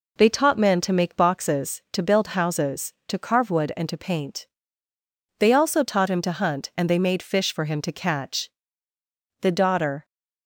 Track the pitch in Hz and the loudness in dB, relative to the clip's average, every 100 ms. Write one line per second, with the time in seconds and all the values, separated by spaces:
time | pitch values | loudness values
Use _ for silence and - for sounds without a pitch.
0 | _ - 220 - 277 214 208 180 185 185 | _ 4 4 6 2 4 2 2 2 0
1 | 175 - 175 185 - 143 135 - _ - | 0 2 2 2 -2 -2 -2 -10 _ -4
2 | 175 208 208 190 175 170 143 139 - _ | 2 2 2 -2 -2 0 -2 -4 -10 _
3 | - 196 - 233 240 165 151 - 165 160 | -10 -8 0 0 2 0 -2 -4 -6 -6
4 | - 165 139 - - _ _ _ _ _ | -6 -6 -6 -12 -16 _ _ _ _ _
5 | _ _ _ _ 214 262 311 330 262 202 | _ _ _ _ 4 4 2 0 0 0
6 | 190 180 180 165 190 139 - - 170 175 | 0 0 -2 -2 -2 -4 -8 -4 0 2
7 | 185 180 - 196 190 - 151 151 156 - | 2 -2 -2 -2 -2 -4 -4 -4 -6 -6
8 | 185 147 131 - - _ _ _ _ _ | -4 -4 -6 -8 -10 _ _ _ _ _
9 | _ _ _ _ 190 175 185 180 151 143 | _ _ _ _ -2 2 2 2 -2 -4
10 | _ _ _ _ | _ _ _ _